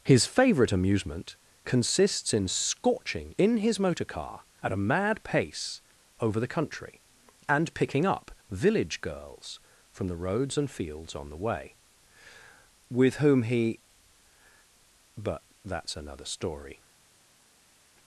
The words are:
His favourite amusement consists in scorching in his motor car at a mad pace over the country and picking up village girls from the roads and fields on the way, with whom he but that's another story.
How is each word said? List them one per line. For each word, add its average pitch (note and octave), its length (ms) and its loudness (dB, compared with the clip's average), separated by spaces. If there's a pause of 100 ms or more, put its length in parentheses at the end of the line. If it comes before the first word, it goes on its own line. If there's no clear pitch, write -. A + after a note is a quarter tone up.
His B2+ 220 8
favourite G#3+ 460 4
amusement F#2 640 0 (280)
consists - 720 2
in G2+ 140 2
scorching - 880 -2
in A3 200 4
his G#3+ 220 0
motor F3+ 260 0
car - 360 -10 (220)
at - 100 0
a - 40 -2
mad F3 480 0
pace - 580 -4 (400)
over A2 180 0
the B2+ 80 -2
country - 540 -6 (480)
and D3+ 240 2
picking C#3+ 320 0
up - 260 -2 (180)
village A2 520 0
girls D2 580 -12 (320)
from - 160 -4
the F2 80 -4
roads G2+ 400 -2
and D3 140 -2
fields D#2+ 440 -10
on D2 140 -10
the D2 80 -14
way, F2 380 -4 (1160)
with B2+ 260 4
whom C#3 260 4
he A2+ 380 0 (1400)
but G#2 240 -6 (240)
that's F2 320 -8
another C#2+ 260 -14
story. D2 560 -10 (1300)